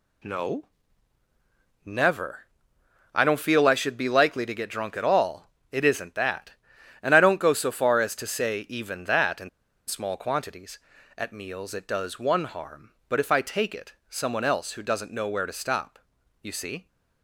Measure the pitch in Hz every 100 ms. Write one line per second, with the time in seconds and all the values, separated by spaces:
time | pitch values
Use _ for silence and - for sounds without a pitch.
0 | _ _ 107 92 90 233 - _ _ _
1 | _ _ _ _ _ _ _ _ 101 107
2 | 156 131 82 - _ _ _ _ _ _
3 | _ - 139 147 - 156 143 131 139 120
4 | 127 127 151 139 120 110 104 107 110 101
5 | 117 185 95 76 _ _ _ 131 143 127
6 | 87 95 127 92 - _ _ _ - -
7 | 127 156 190 190 170 143 131 - 127 117
8 | 110 - 117 - 120 104 - 120 104 90
9 | 90 143 110 85 92 _ _ _ - -
10 | 101 92 120 143 - 90 95 - _ -
11 | _ - 117 110 95 92 98 101 - 98
12 | 92 - 127 180 147 90 78 73 73 _
13 | _ 123 - 143 - 196 220 - - _
14 | _ - 131 117 123 110 - - 110 107
15 | 101 113 107 104 92 - - 123 - _
16 | _ _ _ _ 101 - 87 147 _ _
17 | _ _